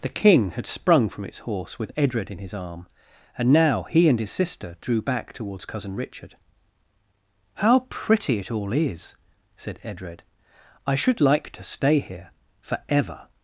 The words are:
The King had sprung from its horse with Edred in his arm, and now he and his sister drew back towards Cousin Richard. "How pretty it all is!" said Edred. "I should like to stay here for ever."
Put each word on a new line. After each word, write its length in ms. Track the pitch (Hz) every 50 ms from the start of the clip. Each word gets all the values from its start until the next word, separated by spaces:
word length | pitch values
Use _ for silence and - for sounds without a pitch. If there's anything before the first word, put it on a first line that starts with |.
The 80 | - 131
King 420 | - - - 214 190 135 104 90
had 140 | - - 117
sprung 440 | - - - - 185 170 143 113 101
from 160 | - - 98
its 140 | - - -
horse 400 | - 123 107 95 87 - - -
with 120 | 117 - -
Edred 320 | - 147 - - 117 95 -
in 80 | 101
his 160 | 87 98 87 107
arm, 340 | 98 90 87 85 85 87 _ _ _ _ _ _ _ _ _ _
and 140 | - 120 123
now 320 | 139 160 165 151 120 95 87
he 240 | - - 160 175
and 120 | 160 127 107
his 120 | 113 104
sister 480 | - - 180 175 - - - 87 82 _
drew 200 | - - 117 110
back 300 | 110 - 127 120 - -
towards 340 | - - 113 101 98 95 -
Cousin 300 | - - 107 95 98 95
Richard. 400 | 107 131 - - - - 85 - _ _ _ _ _ _ _ _ _ _ _ _ _ _ _ _ _ _ _ _ _ _ _ _
"How 300 | - 196 220 247 262 254 _
pretty 500 | - - - - 220 214 - - 120 101
it 120 | 95 -
all 220 | 117 107 101 98 110
is!" 420 | 147 165 127 87 85 - - - _ _ _ _ _ _ _ _
said 240 | - - 104 90 - -
Edred. 400 | 113 101 90 95 87 85 - _ _ _ _ _ _ _ _ _ _ _ _ _
"I 100 | - 139
should 260 | 139 - 254 240 -
like 280 | 151 135 147 151 - -
to 120 | - - -
stay 360 | - - - 139 139 156 147
here 320 | - - 98 90 92 - _ _ _ _ _ _
for 200 | _ - 120 - _ -
ever." 400 | 143 143 120 87 78 - - _ _ _